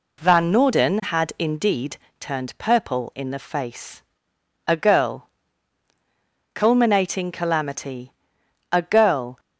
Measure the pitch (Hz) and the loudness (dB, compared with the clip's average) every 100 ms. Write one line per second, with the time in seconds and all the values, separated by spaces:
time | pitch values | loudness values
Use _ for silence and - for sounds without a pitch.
0 | _ _ 165 170 170 208 269 156 131 202 | _ _ 4 4 4 2 4 4 2 0
1 | - 165 160 - 160 156 208 139 135 - | -2 -2 -4 -4 -4 0 -2 -2 -6 -10
2 | _ _ - 135 127 - - 233 - 127 | _ _ -8 -6 -6 -8 0 0 0 -6
3 | 117 - 131 139 - 147 123 - - - | -6 -8 -8 -8 -6 -6 -6 -10 -20 -20
4 | _ _ _ _ _ _ - 165 214 170 | _ _ _ _ _ _ -2 0 4 4
5 | 120 123 _ _ _ _ _ _ _ _ | 2 -6 _ _ _ _ _ _ _ _
6 | _ _ _ _ _ - 214 247 233 202 | _ _ _ _ _ -2 2 4 4 2
7 | 185 - 180 - 170 160 147 135 139 127 | 0 -4 -6 -6 -2 -2 -4 -8 -10 -12
8 | 123 _ _ _ _ _ _ 180 170 220 | -14 _ _ _ _ _ _ -2 2 4
9 | 214 143 123 127 _ | 4 2 -4 -12 _